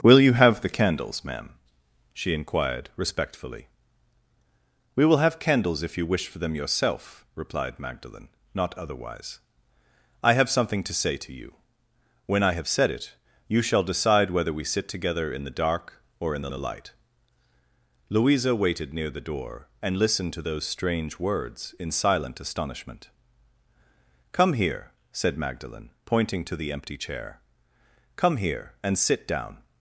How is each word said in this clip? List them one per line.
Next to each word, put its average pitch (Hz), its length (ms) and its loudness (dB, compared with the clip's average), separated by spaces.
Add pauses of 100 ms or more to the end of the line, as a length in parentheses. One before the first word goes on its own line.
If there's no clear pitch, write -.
"Will 123 160 12
you 135 140 8
have 120 280 8
the 95 80 -2
candles, 76 540 0
ma'am?" 62 300 -12 (580)
she - 220 -4
inquired, 71 640 -2
respectfully. 67 720 -6 (1300)
"We 139 100 6
will 156 120 8
have 156 200 2
candles 87 460 2
if 82 120 -8
you 85 120 -2
wish 90 200 0
for - 120 -16
them 80 160 -2
yourself," - 680 -4 (120)
replied 67 440 -6
Magdalen; 58 500 -14 (260)
"not 90 240 -2
otherwise. 60 640 -12 (840)
I 117 100 6
have 127 160 4
something 107 360 0
to - 80 -8
say 76 240 -2
to - 140 -14
you. 60 220 -14 (720)
When 101 160 2
I 95 120 4
have 85 140 -4
said 135 220 2
it, - 240 -8 (340)
you 110 140 2
shall 113 220 2
decide 98 480 2
whether 85 200 2
we 78 120 -6
sit 95 260 -4
together 85 420 -4
in 67 120 -8
the 69 80 -10
dark 82 500 -2 (180)
or 80 140 -2
in 71 80 -4
the 69 120 -6
the 65 120 -8
light." 57 340 -8 (1160)
Louisa 123 460 2
waited 82 400 0
near 78 160 -4
the 71 100 -10
door, 65 480 -8 (140)
and 95 140 -2
listened 95 380 0
to 82 80 -10
those 78 220 -4
strange 82 540 -4
words 85 640 -6
in 82 100 -6
silent 85 480 0
astonishment. - 680 -8 (1200)
"Come 185 220 4
here," 78 400 -2 (180)
said 80 260 -2
Magdalen, 64 540 -8 (140)
pointing 107 400 0
to - 100 -8
the 76 160 -6
empty 73 260 -8
chair; 57 440 -12 (720)
"come 175 220 0
here 76 380 -4 (100)
and 98 120 0
sit - 300 0
down." 55 360 -6 (180)